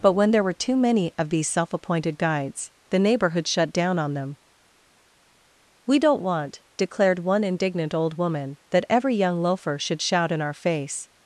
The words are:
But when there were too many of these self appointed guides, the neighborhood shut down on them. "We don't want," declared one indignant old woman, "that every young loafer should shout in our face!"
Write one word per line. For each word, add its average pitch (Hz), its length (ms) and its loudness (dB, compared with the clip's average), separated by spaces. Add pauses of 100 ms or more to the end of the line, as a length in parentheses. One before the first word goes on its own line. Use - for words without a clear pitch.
But 196 120 6
when 208 180 4
there 220 120 4
were 185 100 0
too - 220 -2
many 240 420 2
of 156 120 -2
these 156 180 0
self - 260 -2
appointed 165 440 -4
guides, 151 540 -4 (180)
the 190 100 2
neighborhood 190 480 2
shut 160 240 0
down 175 280 0
on 147 160 -2
them. 139 220 -8 (1500)
"We 277 140 4
don't 285 220 4
want," 165 400 -4 (160)
declared 185 420 2
one 190 240 0
indignant 180 500 -2
old 160 240 -2
woman, 147 400 -4 (140)
"that 180 180 2
every 254 260 2
young 180 260 0
loafer 175 360 -2
should 156 240 -4
shout 170 300 0
in 156 100 -2
our 147 120 -6
face!" 151 540 -4 (180)